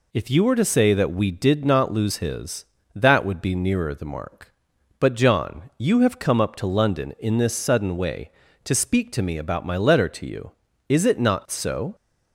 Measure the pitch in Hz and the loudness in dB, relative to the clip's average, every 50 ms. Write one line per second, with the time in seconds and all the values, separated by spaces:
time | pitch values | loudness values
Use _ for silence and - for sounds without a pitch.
0 | _ _ - 113 - - 123 160 202 247 262 233 208 - - 131 110 104 101 98 | _ _ -6 -6 -4 0 2 2 2 2 2 0 0 0 2 4 4 4 4 2
1 | 95 71 87 90 104 98 85 - - 131 151 147 135 139 135 131 131 - 104 110 | 0 -2 0 0 -2 -2 -2 2 2 2 2 2 2 2 2 2 2 0 -2 -2
2 | 104 104 - - 90 78 65 57 58 - - - - _ _ _ _ _ _ 104 | -2 -2 -2 -4 -6 -6 -6 -8 -10 -12 -14 -16 -16 _ _ _ _ _ _ 2
3 | 107 131 139 123 - 98 95 82 - 95 90 90 90 95 98 92 85 76 73 - | 4 6 6 4 2 -2 -6 -4 -4 -2 -2 0 0 0 0 0 -2 -4 -6 -8
4 | 78 73 69 64 50 - _ _ - _ _ _ _ _ _ _ _ _ _ _ | -10 -10 -10 -10 -12 -14 _ _ -20 _ _ _ _ _ _ _ _ _ _ _
5 | 135 135 123 113 127 127 110 85 57 50 - 78 85 - _ _ 117 156 226 240 | 0 0 2 4 4 4 4 2 -2 -6 -10 -16 -20 -20 _ _ -2 0 2 4
6 | 247 247 - - - 156 123 113 107 101 - - - 95 92 104 110 107 92 73 | 4 2 0 -2 0 2 2 2 2 0 -2 -6 -4 -2 0 2 2 2 0 -2
7 | 67 69 - - - 113 110 117 120 117 - - - - 127 113 101 95 90 87 | -6 -10 -10 -6 -4 -2 0 2 0 0 -2 -4 -2 0 0 0 0 -2 -4 -2
8 | 92 82 57 - - _ _ _ _ _ _ _ _ - 135 - - - - 240 | -4 -4 -6 -8 -12 _ _ _ _ _ _ _ _ -2 -2 -2 0 0 0 -2
9 | 233 - - - 98 90 82 78 76 80 85 82 - 85 87 92 101 135 170 139 | -2 -2 -4 -4 -4 -2 -4 -6 -4 -4 -6 -4 -4 -4 -4 0 2 4 4 4
10 | 95 78 - - - 64 50 50 - - _ _ _ _ _ _ _ _ 135 156 | 2 -2 -4 -10 -12 -10 -10 -12 -12 -14 _ _ _ _ _ _ _ _ 0 2
11 | 185 247 - - 120 110 98 - - - - - - 90 65 65 - 165 220 _ | 2 2 2 2 2 2 2 0 -4 -10 -10 -6 -6 -4 -4 -4 -6 -8 -10 _
12 | _ _ _ _ _ _ | _ _ _ _ _ _